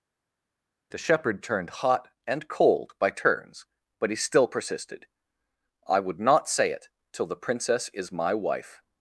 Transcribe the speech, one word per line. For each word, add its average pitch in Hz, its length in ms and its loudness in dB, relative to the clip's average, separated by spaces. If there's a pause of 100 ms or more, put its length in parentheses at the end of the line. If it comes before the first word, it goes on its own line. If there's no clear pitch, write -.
(920)
The - 60 -10
shepherd 120 440 0
turned 95 280 -4
hot - 400 0 (180)
and 139 220 -4
cold 85 500 4
by 98 100 4
turns, - 560 -2 (320)
but 107 120 -2
he 110 60 -2
still 131 300 2
persisted: - 600 -8 (800)
"I 95 120 2
would 92 200 -6
not 135 300 4
say 98 200 0
it - 200 -8 (240)
till 101 120 -2
the 85 100 -6
princess - 580 -2
is 92 180 -8
my 87 220 -2
wife." 82 480 -4 (180)